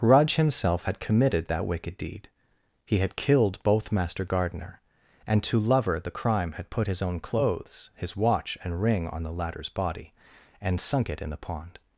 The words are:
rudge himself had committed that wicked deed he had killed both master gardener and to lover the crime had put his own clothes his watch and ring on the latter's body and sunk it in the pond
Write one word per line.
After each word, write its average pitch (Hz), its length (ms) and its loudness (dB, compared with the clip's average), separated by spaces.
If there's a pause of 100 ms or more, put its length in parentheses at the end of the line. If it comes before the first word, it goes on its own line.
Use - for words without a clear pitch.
rudge 135 340 6
himself 98 480 2
had - 160 -4
committed 107 480 2
that 82 180 -4
wicked 87 340 -6
deed - 320 -10 (560)
he 101 140 2
had 92 160 0
killed 120 480 2
both 107 280 2
master 95 340 -2
gardener 87 560 -4 (460)
and 107 160 4
to - 160 0
lover 107 400 2
the 85 100 -8
crime 95 440 -2
had - 160 -10
put - 180 -2
his 95 160 -2
own 90 160 -2
clothes - 760 -4
his - 220 -8
watch 107 460 0
and 87 180 -4
ring 101 280 2
on 82 140 -6
the 80 100 -6
latter's 85 360 -6
body 87 440 -6 (480)
and 92 200 0
sunk - 280 2
it 78 120 -6
in 78 80 -6
the 76 80 -6
pond 85 420 -10 (180)